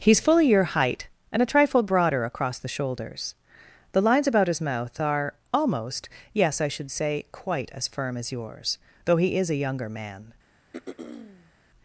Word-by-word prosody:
"He's 220 +1 +8
fully 320 0 +6
your 205 -5 +6
height 130 -7 0 0.2
and 230 +3 +3
a 245 - -2
trifle 290 -4 +5
broader 170 - +2
across 125 +1 -4
the - - -10
shoulders. 125 -4 -5 0.6
The 190 - +3
lines 245 +7 +4
about 215 -9 +4
his 170 -2 0
mouth 120 -4 -4
are 145 -2 -1 0.2
almost 135 - -1 0.2
yes, 175 -8 +2
I 150 -2 0
should 145 -1 -7
say, 150 +1 -3
quite 195 -9 -5
as 135 -1 -3
firm 130 -3 -6
as 120 +1 -6
yours, 115 -4 -5 0.2
though 175 0 +4
he 185 +2 +2
is 185 -2 0
a 155 - 0
younger 130 -4 -4
man. 110 0 -12
150 Hz, 165 wpm, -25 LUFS, 125-195 Hz, 0.6 s, He's